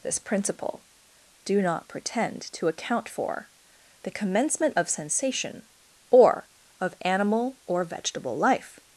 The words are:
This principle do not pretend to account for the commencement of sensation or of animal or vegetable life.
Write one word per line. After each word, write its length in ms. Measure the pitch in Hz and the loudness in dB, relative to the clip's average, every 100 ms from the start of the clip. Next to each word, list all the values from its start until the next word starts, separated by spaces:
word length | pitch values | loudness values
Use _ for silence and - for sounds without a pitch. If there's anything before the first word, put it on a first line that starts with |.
This 180 | - - | -4 -6
principle 640 | - 202 196 - - - - - - - - - | -2 -2 -2 -4 -8 -10 -20 -20 -20 -20 -20 -16
do 160 | - 202 | -2 0
not 260 | 185 165 - | 2 -2 -6
pretend 540 | - - 233 190 - - | -10 -6 -2 -4 -4 -12
to 140 | - 165 | -2 -2
account 420 | 165 - 233 - | -2 -4 -4 -4
for 420 | - 120 - - - _ - - - | -6 -6 -6 -10 -20 _ -20 -20 -12
the 80 | 190 | -12
commencement 640 | - 208 196 302 - 311 - | -4 0 0 0 0 0 0
of 120 | 170 | -2
sensation 760 | - 151 - 269 254 - - - _ _ _ _ | -4 -4 -2 -2 -4 -8 -12 -20 _ _ _ _
or 400 | 254 202 - - _ - - | 8 8 6 -8 _ -20 -6
of 160 | 185 - | -6 -2
animal 560 | 180 190 202 220 247 262 - | 0 2 2 0 -2 -6 -4
or 180 | 180 | -2
vegetable 520 | 170 175 - 156 131 120 | -2 -6 -8 -6 -6 0
life. 440 | 220 - - - _ | 2 2 -2 -20 _